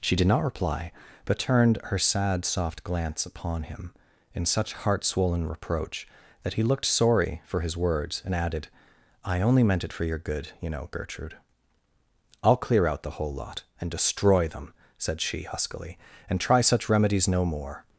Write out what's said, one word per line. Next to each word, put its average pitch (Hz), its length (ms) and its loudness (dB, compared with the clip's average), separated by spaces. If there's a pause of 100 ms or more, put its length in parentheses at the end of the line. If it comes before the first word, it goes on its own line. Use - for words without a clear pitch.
She - 140 0
did 87 120 4
not 120 160 4
reply, 82 500 -4 (340)
but - 120 0
turned 120 460 4
her 95 140 -2
sad, 95 480 0
soft - 360 -4
glance 82 440 -4
upon 82 380 -4
him 90 280 -10 (420)
in 87 120 -2
such - 260 0
heart 101 320 -2
swollen 87 420 0
reproach - 640 -6 (340)
that - 120 -4
he 113 80 0
looked 123 240 0
sorry 95 580 2
for - 160 -2
his 82 160 -4
words, 80 480 -2
and 95 100 -2
added, 82 340 -2 (560)
'I 90 180 0
only 123 200 6
meant 98 220 2
it - 80 -8
for - 120 -4
your 82 140 -2
good, 76 420 -6
you 82 100 -6
know, 73 200 -8
Gertrude.' - 460 -10 (1040)
'I'll 117 140 6
clear 107 300 4
out 73 160 0
the 73 100 -6
whole 76 220 -4
lot, - 280 -10 (180)
and 87 100 -4
destroy 90 580 2
them,' - 240 -12 (240)
said 80 240 -4
she 82 220 -4
huskily, - 560 -8 (320)
'and 92 100 2
try 131 220 4
such - 260 2
remedies 104 400 4
no 92 160 2
more! 73 400 -4 (160)